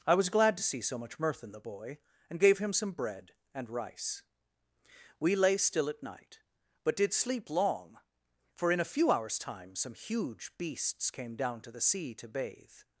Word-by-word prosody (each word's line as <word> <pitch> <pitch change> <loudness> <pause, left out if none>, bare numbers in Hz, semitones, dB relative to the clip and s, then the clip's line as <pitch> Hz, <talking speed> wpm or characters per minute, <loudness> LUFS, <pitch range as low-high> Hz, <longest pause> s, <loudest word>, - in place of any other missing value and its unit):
I 170 - +8
was 190 0 +3
glad 220 +1 +5
to 195 - -3
see 135 - +1
so 125 +4 -1
much 120 +4 -11
mirth 155 -5 -1
in 110 - -12
the 110 - -14
boy, 105 +8 -11 0.3
and 170 +1 -8
gave 200 +1 +8
him 210 0 -2
some 210 0 +2
bread 95 - -7 0.2
and 130 -4 -8
rice. 120 +1 -5 1.0
We 170 +6 +3
lay 190 0 +5
still - - +3
at 455 0 -8
night, 450 -1 -14 0.4
but 470 - +1
did 405 0 +2
sleep 245 -6 0
long, 150 - -1 0.6
for 175 0 +1
in 175 - +3
a 170 - +1
few 320 - +3
hours' 110 -1 +1
time 95 -3 -10
some 120 +6 -2
huge 220 - -5
beasts 170 -2 -2
came 120 -3 -9
down 120 -2 -3
to 115 - -15
the 120 0 -13
sea 175 -8 +3
to 115 - -13
bathe. 130 +4 -8
160 Hz, 200 wpm, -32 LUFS, -, 1.0 s, I